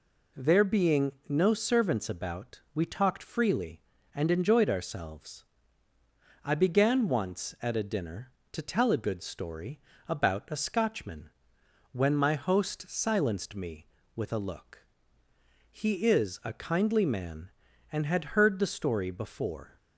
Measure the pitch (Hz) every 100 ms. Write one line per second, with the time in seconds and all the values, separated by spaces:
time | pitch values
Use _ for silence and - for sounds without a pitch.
0 | _ _ _ - 131 185 202 214 175 147
1 | 139 - - 143 190 220 - 233 202 113
2 | - 87 90 87 - - _ 151 165 -
3 | 196 185 - - 226 123 82 80 _ _
4 | _ 143 160 175 180 233 170 95 - 101
5 | 82 78 - - _ _ _ _ _ _
6 | _ _ _ _ 143 151 185 170 214 262
7 | 208 120 92 90 - - 120 113 101 104
8 | 85 90 127 _ _ - - 196 254 147
9 | 107 92 - - 85 80 95 147 _ -
10 | - 156 101 95 - 147 - 233 220 -
11 | 98 78 - _ _ _ _ _ _ 123
12 | 139 147 143 151 - 190 185 - - -
13 | - 214 131 101 - 101 87 78 _ _
14 | _ - 107 113 98 80 _ - _ _
15 | _ _ _ _ _ _ _ - 214 185
16 | 226 175 101 90 117 - - 170 214 220
17 | 175 101 87 78 90 _ _ _ _ 151
18 | 147 180 151 208 208 190 202 - 151 110
19 | 92 92 104 - 113 73 69 _ _